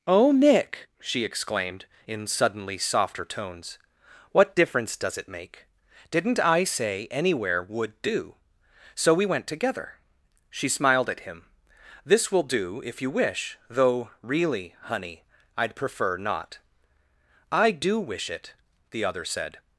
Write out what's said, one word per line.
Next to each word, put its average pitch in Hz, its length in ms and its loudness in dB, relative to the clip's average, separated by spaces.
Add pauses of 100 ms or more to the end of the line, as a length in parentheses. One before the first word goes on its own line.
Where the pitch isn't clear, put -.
"Oh, 208 240 8
Nick!" 269 560 4 (120)
she - 240 -2
exclaimed 95 640 -4 (220)
in 107 180 -6
suddenly 98 520 -2
softer 98 480 -2
tones. 90 520 -10 (540)
"What 196 240 6
difference 127 400 0
does 98 220 -4
it - 100 -10
make? 92 380 -16 (440)
Didn't 220 300 0
I 170 240 4
say 107 480 -4
anywhere 120 500 0
would 107 400 -6
do, 160 340 -4 (600)
so 165 180 4
we 196 120 4
went 151 200 -2
together?" - 500 -4 (540)
She - 200 -4
smiled 131 400 2
at 92 120 -8
him. 82 280 -14 (560)
"This 208 260 4
will 180 120 2
do 113 380 -4
if 117 200 -10
you 131 80 -2
wish, 165 480 -4 (100)
though 123 440 0 (100)
really, 123 640 -4
Honey, 92 400 -8 (340)
I'd 113 180 -2
prefer 107 400 -2
not." 92 440 -6 (920)
"I 214 200 4
do 180 280 0
wish 120 300 -8
it," - 240 -12 (380)
the 110 120 -4
other 90 220 -4
said. - 340 -8 (180)